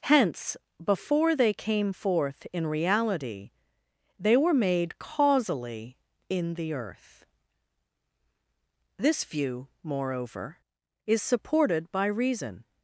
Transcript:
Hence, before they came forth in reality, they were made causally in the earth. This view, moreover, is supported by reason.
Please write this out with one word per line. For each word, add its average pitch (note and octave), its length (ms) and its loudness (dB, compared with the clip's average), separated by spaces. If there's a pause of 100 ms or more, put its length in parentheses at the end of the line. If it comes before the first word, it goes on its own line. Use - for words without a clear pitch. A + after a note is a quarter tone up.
Hence, B3 540 2 (260)
before D4+ 520 2
they A#3 180 2
came G#3 400 -2
forth E3 600 -2
in E3 140 -2
reality, D#3 840 -2 (680)
they G#3+ 180 4
were D#4 180 4
made F3+ 440 2
causally B2+ 1000 0 (320)
in E3+ 240 0
the D#3+ 180 -4
earth. - 540 -10 (1700)
This C#4 280 0
view, C3 440 -4 (140)
moreover, C3 760 -4 (480)
is G#3+ 160 2
supported A3 680 2
by G3 160 0
reason. G#3 580 -4 (200)